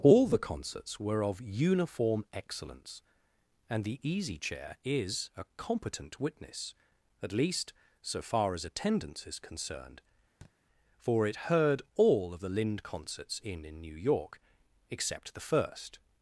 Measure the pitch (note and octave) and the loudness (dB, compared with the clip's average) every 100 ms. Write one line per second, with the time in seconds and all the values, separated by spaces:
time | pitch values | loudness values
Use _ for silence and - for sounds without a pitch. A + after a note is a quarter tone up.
0 | C#3+ A3 B3 - - D2 - - - - | 12 10 8 2 0 -6 -6 -10 -10 -6
1 | G#2 A2 G#2 F#2+ A#2+ G2+ E3+ F#3 E3+ - | -2 2 0 -2 -6 0 4 4 2 2
2 | A2+ A2 - G2 - - C#2 B1+ - - | 2 2 -2 -10 -8 -10 -10 -12 -16 -18
3 | _ _ _ _ _ _ _ A2 G#2 B2+ | _ _ _ _ _ _ _ -2 -2 -4
4 | C#3+ F#3+ D#3+ D#2+ - C2+ D2 E2 B2 C#3+ | -2 -2 -4 -6 -8 -8 -10 -8 -2 -2
5 | F#2 - - - - - - A#3 - - | -2 -4 -8 -10 -12 -12 -4 -2 -2 -8
6 | D2 - C#3 - - - - - _ _ | -12 -4 -6 -4 -14 -12 -12 -14 _ _
7 | _ _ F#2+ G#2 E3+ F3 - _ _ _ | _ _ -4 0 0 0 -6 _ _ _
8 | - F#2 - A2+ G2+ F2 E2+ - G#3 G#3+ | -8 -6 0 2 2 0 -6 -4 0 0
9 | E2 C#2 - - - D#2+ - C#2 B1+ B1+ | -2 -12 -14 -14 -12 -10 -8 -10 -12 -20
10 | _ _ _ _ - _ _ _ _ _ | _ _ _ _ -20 _ _ _ _ _
11 | - A2+ G#2 - - E3+ D3+ C#3 - - | 0 2 2 0 0 4 4 2 -2 4
12 | A3+ B2 F2 F2 F#2 G2 A2 G#2 - F2 | 6 6 0 -6 -2 0 0 -2 -6 -10
13 | D2+ - D2 - G#2+ E2+ D#2 D#2 E2 D#2 | -8 -12 -10 -10 -8 -8 -10 -12 -12 -4
14 | A2 A#2 D2+ - _ _ _ _ _ - | 2 2 0 -16 _ _ _ _ _ -8
15 | - D#2 - G#2 - D3+ F#2 - - - | -6 -6 -12 -14 0 2 2 -6 -16 -18
16 | _ _ | _ _